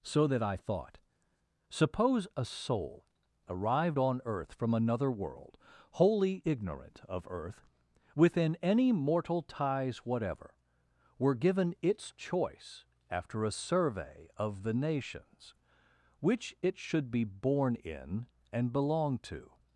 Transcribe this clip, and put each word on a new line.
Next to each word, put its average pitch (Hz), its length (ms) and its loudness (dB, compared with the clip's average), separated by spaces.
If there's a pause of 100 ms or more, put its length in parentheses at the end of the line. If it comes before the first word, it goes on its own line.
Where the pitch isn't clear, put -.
So 151 220 4
that 135 160 2
I 101 140 0
thought: 92 420 -6 (720)
Suppose 214 680 2
a 131 80 -2
soul, - 600 -4 (420)
arrived 131 520 0
on 131 260 2
earth 98 300 -4
from 117 200 0
another 117 380 2
world, 76 460 -8 (360)
wholly 190 520 4
ignorant 90 640 -4
of 92 200 -6
earth, 85 340 -8 (520)
within 160 460 4
any 233 320 4
mortal 170 480 0
ties 135 580 -2
whatever, 110 560 -4 (640)
were 135 180 4
given 175 460 2
its - 340 0
choice - 680 -6 (240)
after 92 340 -4
a 107 80 0
survey 104 840 -2
of 104 260 -4
the 110 120 0
nations, - 800 -4 (640)
which 214 420 0
it 185 160 -2
should 143 340 -2
be 117 140 2
born 127 520 0
in 80 500 -8 (260)
and 120 180 0
belong 143 460 0
to? - 400 -12 (180)